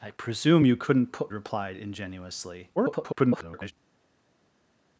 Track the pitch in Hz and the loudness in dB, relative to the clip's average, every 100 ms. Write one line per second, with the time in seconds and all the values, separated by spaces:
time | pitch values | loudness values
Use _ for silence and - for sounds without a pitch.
0 | 104 - - 110 151 165 135 120 - 131 | -16 -10 -8 0 6 8 8 4 4 2
1 | 123 - 151 104 101 107 98 95 104 101 | 2 -4 -8 -8 -6 -6 -6 -10 -12 -10
2 | 95 92 90 - 90 87 92 175 247 - | -10 -10 -12 -14 -12 -14 -6 -2 -2 -2
3 | - - 131 - 82 - 196 _ _ _ | -8 2 2 2 -6 -12 -12 _ _ _
4 | _ _ _ _ _ _ _ _ _ | _ _ _ _ _ _ _ _ _